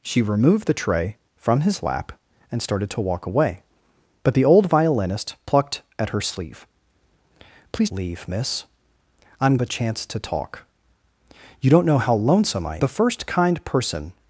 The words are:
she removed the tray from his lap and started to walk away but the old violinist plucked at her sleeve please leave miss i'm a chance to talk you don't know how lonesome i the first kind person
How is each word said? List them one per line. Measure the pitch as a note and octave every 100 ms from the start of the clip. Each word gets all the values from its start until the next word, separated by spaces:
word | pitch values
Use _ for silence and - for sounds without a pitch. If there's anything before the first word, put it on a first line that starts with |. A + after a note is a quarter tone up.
she | - B2+
removed | G#2+ G#2 C3+ G#3+ -
the |
tray | - - E2 F2+ - _ _
from | - B2
his | E3+ F#3+
lap | - C2 - - _ _ _
and | F3
started | - G2+ G#2
to | -
walk | F#2+ F2
away | - A2+ C#3+ F2+ _ _ _ _ _ _
but | -
the | B2+
old | C3 F#3 F#3
violinist | D#3 D#3+ B2+ F2+ G2+ - -
plucked | - C#3 C#3 - _ -
at | G#2+
her | G#2
sleeve | - - D#2+ - - _ _ _ _ _ _ _ - - _
please | - A2
leave | G2 F2+ F2 -
miss | F#2 C3 - - _ _ _ _ _ _ _
i'm | C3+ C3
a | B2
chance | - A2+ A2 -
to | -
talk | - D#2 - - _ _ _ _ _ _ _ - - _
you | C3
don't | D#3+ D#3+
know | C#3+
how | B2
lonesome | A2+ A2+ F#3+ G#3 F#2+ E2
i | D#2
the | B2+
first | - A#3+ - -
kind | - F3+ E3+
person | - C3+ - D#2 D2+ -